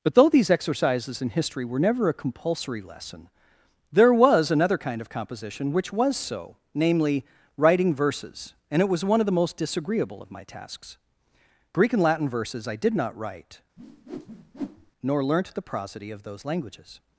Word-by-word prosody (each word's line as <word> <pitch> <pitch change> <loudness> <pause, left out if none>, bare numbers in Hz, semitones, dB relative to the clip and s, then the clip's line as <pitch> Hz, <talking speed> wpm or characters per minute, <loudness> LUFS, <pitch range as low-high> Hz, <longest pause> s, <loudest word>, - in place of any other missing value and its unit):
But 155 - 0
though 255 +5 +10
these 275 - +5
exercises 135 -7 0
in 125 - -3
history 140 -3 -3
were 125 +2 -5
never 210 +3 +2
a - - 0
compulsory 135 -3 -6
lesson, 95 -4 -15 0.6
there 235 +5 +8
was 230 - +6
another 175 +5 +3
kind 125 -6 -7
of 115 - -13
composition 115 +4 -7
which 185 +2 -2
was 250 +4 +1
so, - - -8 0.2
namely, 155 -3 +1 0.3
writing 170 +4 +4
verses, 145 0 -4 0.2
and 155 +5 +3
it 200 - +2
was 180 0 -1
one 220 +3 +3
of 220 - +2
the 200 - -1
most 175 -2 0
disagreeable 180 +6 -4
of - - -20
my - - -15
tasks. - - -15 0.8
Greek 250 - +3
and 225 - +3
Latin 155 -2 +2
verses 120 -1 -6
I 110 - -5
did 225 - 0
not - - -3
write, - - -13 1.4
nor 140 +1 -1
learnt 165 +7 -1
the 205 - -7
prosody 105 - -10
of 105 -1 -14
those 100 +1 -14
languages. 160 +2 -8
155 Hz, 170 wpm, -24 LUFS, 130-185 Hz, 1.4 s, though